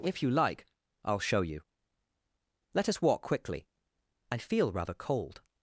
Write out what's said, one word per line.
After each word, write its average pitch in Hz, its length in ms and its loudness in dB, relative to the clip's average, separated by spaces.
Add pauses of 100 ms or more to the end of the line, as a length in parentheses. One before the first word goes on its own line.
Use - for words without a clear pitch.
"If 180 200 -2
you 131 80 2
like, 135 340 2 (400)
I'll 104 140 2
show 101 220 2
you. 78 200 -4 (1120)
Let 196 160 0
us 196 140 -2
walk 147 200 4
quickly. - 460 -4 (640)
I 120 80 -2
feel 190 320 0
rather 85 240 -4
cold." 110 480 -6 (200)